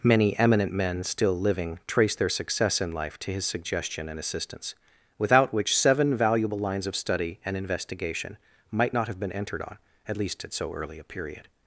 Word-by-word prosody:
Many 110 -4 +6
eminent 110 -5 +5
men 90 -2 -1
still 90 -1 +1
living 90 -4 -1
trace 105 -2 +3
their - - +1
success - - +1
in 90 -3 -2
life 80 -2 -6
to - - -6
his 95 -1 -3
suggestion 80 -3 -3
and 80 - -8
assistance, 75 - -5 0.5
without 125 +5 +6
which 105 -2 +3
seven 140 0 +5
valuable 110 -2 +2
lines 100 -1 -3
of 95 - -4
study 85 +1 -2
and 95 0 -3
investigation 95 -2 -5 0.3
might 120 +3 +1
not 115 -2 0
have 100 -5 -8
been 95 -2 -4
entered 100 +1 -5
on, - - -10 0.3
at 105 -1 -4
least 100 -4 -4
at - - -11
so - - -3
early - - -8
a - - -16
period. - - -10
100 Hz, 190 wpm, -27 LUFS, 90-110 Hz, 0.5 s, Many